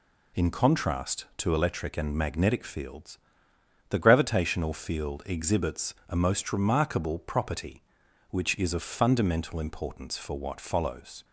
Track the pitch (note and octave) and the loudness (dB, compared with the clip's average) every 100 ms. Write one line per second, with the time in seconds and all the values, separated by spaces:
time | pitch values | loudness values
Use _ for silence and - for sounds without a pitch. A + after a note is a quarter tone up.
0 | _ _ _ - F2 - C3 D#3 - C2+ | _ _ _ 2 2 4 4 4 0 -2
1 | B1+ - - - - D#2+ E2+ - D2+ - | -4 -8 -10 -4 0 2 2 0 -6 -4
2 | D2+ D2+ D2+ C#2+ F#2+ A#2 - - C2+ C#2 | -2 0 -2 2 2 2 -4 -8 -8 -10
3 | - - _ _ _ _ _ _ _ F#2+ | -18 -20 _ _ _ _ _ _ _ 4
4 | A2 B2+ D3 G#2 F2 - D#2+ D#2 - D#2+ | 8 8 6 0 0 0 -2 -4 -6 -4
5 | D2 C#2+ - E2+ D#2 G#2 E2 D2+ - - | -4 -6 -6 -4 0 0 0 -4 -10 -12
6 | - F2 F2+ F#2+ - G2 G2+ C3 D3+ - | -4 2 2 0 -2 0 2 2 0 -2
7 | D#2 D#2+ - B2+ - E2+ D2+ C#2 _ _ | -2 -6 -2 -4 -2 -8 -8 -16 _ _
8 | _ _ _ F#2 F2+ - F2+ E2 - - | _ _ _ -2 -2 0 0 0 -4 0
9 | A#2+ B2 G2 E2 - E2 D2+ - D2 C#2 | 4 4 2 0 -2 -6 -6 -6 -8 -8
10 | C#2 - - C#2+ C#2 C2+ - F2+ D2+ B1 | -12 -12 -8 -6 -6 -8 -2 0 0 -6
11 | - - _ | -16 -20 _